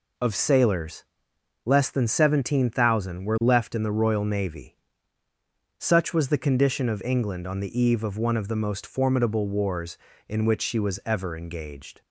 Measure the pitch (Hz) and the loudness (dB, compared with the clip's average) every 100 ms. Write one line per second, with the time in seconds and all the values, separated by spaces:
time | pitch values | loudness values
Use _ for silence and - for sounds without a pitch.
0 | _ _ 120 101 - 135 120 92 80 - | _ _ -4 -2 2 4 4 2 -4 -12
1 | _ _ _ _ _ _ - 139 139 143 | _ _ _ _ _ _ 2 2 2 0
2 | 117 - 151 147 127 143 123 - 120 113 | 0 2 2 2 0 0 0 2 2 2
3 | 92 90 98 110 117 127 - 110 107 107 | -2 -6 -2 2 4 4 2 -4 -2 2
4 | 110 107 104 101 95 76 62 _ _ _ | 2 2 0 0 -2 -6 -16 _ _ _
5 | _ _ _ _ _ _ _ _ - 170 | _ _ _ _ _ _ _ _ 2 2
6 | - 165 135 147 147 127 139 - 123 104 | 2 -2 0 0 2 2 2 0 -2 -2
7 | 123 127 104 90 90 95 98 123 120 117 | -2 -2 0 -4 -4 -4 -4 0 2 2
8 | 107 98 117 117 101 110 104 98 - - | -2 -2 0 0 -2 -2 -2 -4 -6 -2
9 | 131 131 117 107 104 101 101 90 85 - | 0 2 2 0 0 0 0 -2 -6 -12
10 | - - - 110 110 110 - 113 101 90 | -20 -20 -6 0 0 0 -2 -2 -2 -4
11 | - 107 92 82 85 82 76 71 - - | -4 -2 -2 -6 -8 -8 -10 -12 -16 -20
12 | _ | _